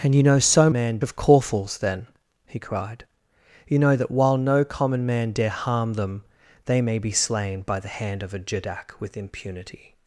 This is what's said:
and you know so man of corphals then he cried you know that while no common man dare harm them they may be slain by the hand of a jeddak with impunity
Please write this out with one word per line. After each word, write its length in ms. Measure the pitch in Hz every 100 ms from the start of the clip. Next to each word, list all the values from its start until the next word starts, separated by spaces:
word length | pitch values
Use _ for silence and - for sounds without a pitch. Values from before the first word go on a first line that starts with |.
and 120 | 139
you 80 | 139
know 160 | 139 139
so 300 | - - 156
man 260 | 120 117 110
of 140 | 127 -
corphals 600 | - 143 - 107 98 -
then 280 | 101 95 117 _ _ _ _
he 140 | 117
cried 440 | - 101 98 117 - _ _ _ _ _ _
you 100 | 143
know 180 | 147 135
that 140 | 123
while 280 | 127 135 131
no 260 | 131 143
common 420 | 143 - 135 127 123
man 260 | 120 113
dare 160 | 107 110
harm 440 | 95 - 120 113
them 300 | 107 98 98 _ _ _ _ -
they 160 | 127
may 160 | 117 113
be 140 | 107
slain 500 | 98 - 110 101 95
by 180 | 95 98
the 80 | 101
hand 340 | - 107 98
of 100 | 98
a 60 | 98
jeddak 540 | 90 101 98 87 - -
with 180 | 98 104
impunity 800 | 98 - 101 90 90 - - _